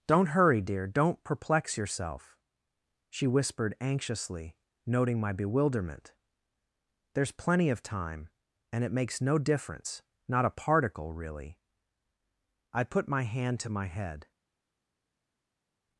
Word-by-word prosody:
"Don't 170 +4 +6
hurry, 160 - +7
dear, 95 -1 -3
don't 145 - +2
perplex 155 +1 0
yourself," 105 -5 -5 0.7
she 140 - -1
whispered 125 -5 +1
anxiously, 115 -11 -4 0.3
noting 120 0 +2
my 105 -1 -1
bewilderment. 105 - -1 1.0
"There's 140 -1 +1
plenty 175 -2 +3
of 120 -6 -1
time, 80 -6 -7 0.4
and 115 +1 -1
it 120 - -2
makes 125 -1 -1
no 140 +5 +4
difference 145 -3 -2 0.3
not 125 +1 +3
a - - +4
particle, 150 - +1
really." 80 -1 -11 1.1
I 125 +2 +1
put 195 - -1
my 135 -2 +1
hand 125 +1 -2
to 115 - -5
my 100 -2 -3
head. 90 -5 -8
120 Hz, 120 wpm, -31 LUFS, 100-140 Hz, 1.1 s, hurry